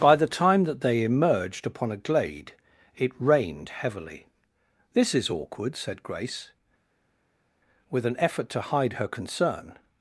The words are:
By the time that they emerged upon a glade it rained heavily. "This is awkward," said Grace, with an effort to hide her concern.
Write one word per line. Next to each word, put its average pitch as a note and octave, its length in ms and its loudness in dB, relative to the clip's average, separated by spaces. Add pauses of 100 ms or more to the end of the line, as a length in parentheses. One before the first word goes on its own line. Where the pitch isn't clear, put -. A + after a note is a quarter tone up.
By D3+ 140 8
the D3+ 100 2
time F#3 380 4
that C#3+ 180 -2
they A#2 220 4
emerged A2+ 640 2
upon A#2 240 -4
a G#2 60 -6
glade G2 560 -2 (420)
it B2+ 160 -2 (100)
rained A2+ 480 2
heavily. F2 560 -8 (680)
"This A#3+ 200 2
is B2 160 0
awkward," G2+ 460 -6
said - 260 -10
Grace, - 480 -10 (1400)
with B2+ 160 -2
an A#2+ 160 -2
effort E3 300 -2
to A#2+ 100 -4
hide C#3 320 0
her G#2 160 -4
concern. G2+ 680 -6 (240)